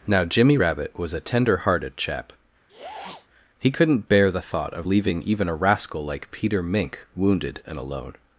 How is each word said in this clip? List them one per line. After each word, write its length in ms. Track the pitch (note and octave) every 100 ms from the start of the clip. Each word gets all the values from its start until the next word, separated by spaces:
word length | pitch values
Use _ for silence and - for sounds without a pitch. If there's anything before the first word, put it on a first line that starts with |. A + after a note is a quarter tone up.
| -
Now, 180 | G2
Jimmy 320 | E2+ A#2 B2+
Rabbit 440 | C#3+ F2 D2 D2 -
was 140 | E2+
a 80 | D#2+
tender 380 | - A#2+ A#2+ F2+
hearted 380 | G2+ F2 C#2 -
chap. 360 | - C#2 - _ _ _ _ - E5+ G#5 - - _ _ _ _
He 140 | C#3
couldn't 360 | C#3 E3 B2+ G2+
bear 240 | G2+ G2
the 80 | F2
thought 340 | - E2 D2+
of 160 | -
leaving 380 | F2 G2+ G2+ E2+
even 260 | - G#2 F2+
a 60 |
rascal 500 | D#2+ F#2 G#2+ - D#2+
like 260 | D2 C#2+ -
Peter 320 | - G#2+ G2+
Mink 440 | F2 G#2 D2+ - -
wounded 460 | F2+ G2 F#2+ C#2+ B1 -
and 100 | D#2
alone. 380 | C2+ C2+ B1+ - _